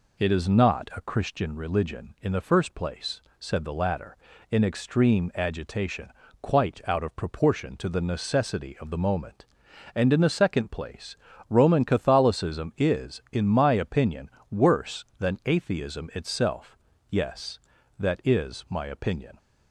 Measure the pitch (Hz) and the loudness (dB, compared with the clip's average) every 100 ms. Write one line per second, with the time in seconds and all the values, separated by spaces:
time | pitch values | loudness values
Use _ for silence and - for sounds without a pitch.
0 | _ _ 98 98 87 101 123 71 - - | _ _ 2 2 4 4 4 2 -6 -12
1 | - 113 98 - 85 76 80 98 87 65 | -4 -4 -4 -6 -6 -6 -2 -2 -2 -8
2 | 76 - 101 95 - 180 170 - 76 - | -16 -10 -4 -4 0 0 0 -6 -8 -6
3 | - - _ _ - 92 76 73 90 82 | -12 -12 _ _ -6 -4 -4 -2 -2 -2
4 | - - - - _ 110 104 - - 120 | -8 -20 -20 -20 _ 2 2 0 -4 2
5 | 123 107 87 - 87 80 78 104 95 - | 4 4 0 -4 -4 -4 -8 -6 -6 -8
6 | - _ - _ - 139 107 - - 85 | -14 _ -20 _ 0 0 0 -4 -4 -4
7 | 82 - 90 - 151 - 65 67 95 87 | -4 -8 -10 0 2 2 -8 -8 -4 -2
8 | 87 87 - 139 - 90 67 - 80 82 | -2 -4 -2 -2 -2 -6 -8 -14 -8 -2
9 | 95 95 - _ - _ _ - - 117 | 0 -2 -4 _ -20 _ _ -20 -10 2
10 | 123 147 170 - 202 131 110 - 67 - | 4 4 2 2 2 2 -4 -10 -12 -14
11 | - - - - - 110 156 160 123 123 | -20 -20 -20 -20 2 6 8 6 4 2
12 | - 135 131 - 87 78 80 - 151 85 | 4 6 6 2 -4 -4 -8 -2 0 0
13 | 65 - _ 117 101 113 143 113 82 147 | -4 -16 _ 0 4 4 4 2 0 0
14 | 120 71 69 _ _ 101 147 101 - - | 0 -2 -12 _ _ 2 4 2 -2 -14
15 | - _ 92 95 - 170 - 85 71 73 | -16 _ -4 -2 -2 -2 -2 -6 -4 -8
16 | - 90 - - 117 60 - _ _ _ | -8 -10 -8 -2 -2 -2 -14 _ _ _
17 | _ 98 - - - - _ _ _ - | _ -2 -2 -8 -16 -16 _ _ _ -4
18 | 98 87 131 117 67 - - 82 71 71 | -4 -2 0 0 0 -12 -8 -8 -8 -6
19 | - 80 - - _ _ _ | -4 -6 -8 -20 _ _ _